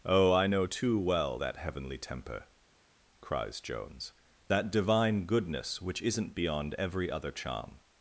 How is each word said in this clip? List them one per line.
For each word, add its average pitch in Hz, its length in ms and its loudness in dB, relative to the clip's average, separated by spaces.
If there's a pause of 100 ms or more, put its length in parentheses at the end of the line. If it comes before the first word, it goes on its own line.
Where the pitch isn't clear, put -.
"Oh, 92 280 8
I 92 140 6
know 98 180 4
too 113 360 0
well 82 400 2
that 67 180 -4
heavenly 67 420 -8
temper," 58 480 -10 (760)
cries 57 400 -4
Jones, - 520 -10 (360)
"that 101 240 2
divine 107 540 2
goodness, 85 560 -2
which 90 200 -6
isn't 110 320 -2
beyond 76 440 -2
every 90 320 -2
other 76 220 -4
charm." - 480 -8 (200)